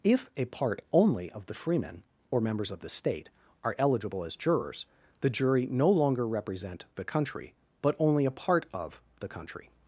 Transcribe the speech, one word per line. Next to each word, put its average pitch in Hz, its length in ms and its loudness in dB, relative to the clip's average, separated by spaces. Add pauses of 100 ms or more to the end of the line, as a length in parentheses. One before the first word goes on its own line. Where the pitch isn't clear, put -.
If 247 320 4
a 131 100 0
part 120 360 -4 (100)
only 147 400 4
of 104 140 -12
the - 80 -12
freemen, 98 500 -4 (280)
or 127 100 2
members 107 300 -2
of 90 80 -8
the - 100 -10
state, - 440 -4 (340)
are 117 140 -2
eligible 110 440 0
as 82 140 -8
jurors, 123 500 -2 (340)
the 139 80 0
jury 131 380 2
no 135 240 2
longer 139 360 2
represent 98 580 -6 (100)
"the 117 80 -6
country," - 520 -4 (260)
but 147 180 2
only 151 260 4
a 131 60 2
part 170 420 0
of 82 280 -8 (180)
"the 101 80 -8
country." - 440 -14 (160)